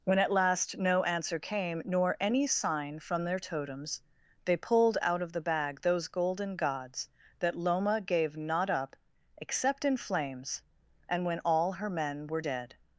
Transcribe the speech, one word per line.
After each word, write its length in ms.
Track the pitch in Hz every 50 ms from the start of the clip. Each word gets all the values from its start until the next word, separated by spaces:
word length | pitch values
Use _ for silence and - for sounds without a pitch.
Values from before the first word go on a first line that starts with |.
| _
When 140 | 190 190
at 140 | 190 190 160
last 480 | 196 190 185 185 185 180 - - - -
no 240 | 190 185 185 185 -
answer 340 | 175 170 170 160 - 170
came 460 | 156 - - 214 208 185 175 165 165 -
nor 320 | - 180 185 180 180 - -
any 280 | - 208 233 269 285
sign 520 | 262 - - - 180 156 147 147 143 151 156
from 220 | - - 180 170 170
their 140 | 170 185
totems, 640 | 190 - - 180 151 143 139 135 135 147 151 - - - _ _ _ _ _ _ _ _
they 120 | - 175
pulled 400 | 170 - - 240 226 233 226 214 -
out 220 | - 175 175 180
of 120 | 180 165 170
the 80 | 175
bag 400 | 156 170 160 156 147 143 139 -
those 260 | - 175 180 175 160
golden 480 | - - 180 175 180 185 190 202 196 190
gods 520 | 170 170 143 135 135 127 127 - - - _ _ _ - - - _
that 160 | - 170 170
Loma 460 | 175 170 175 175 185 202 208 214 220
gave 340 | 190 - 180 165 160 151 151
not 340 | 156 156 156 160 170 190 196
up 240 | 175 135 135 - - _ _ _ _ _ _ _ -
except 480 | - - - - - - 269 277 - -
in 120 | 285 269
flames 680 | 240 - - 196 165 143 135 131 127 127 - - - - _ _ _ _ _ _ _ -
and 160 | - 180 175 180
when 160 | 175 170 165 -
all 280 | 170 160 160 170 185 185
her 160 | 175 208 208
men 360 | 185 165 156 147 143 147 151
were 160 | 147 160 160
dead. 360 | 156 151 131 123 123 120 - _ _ _ _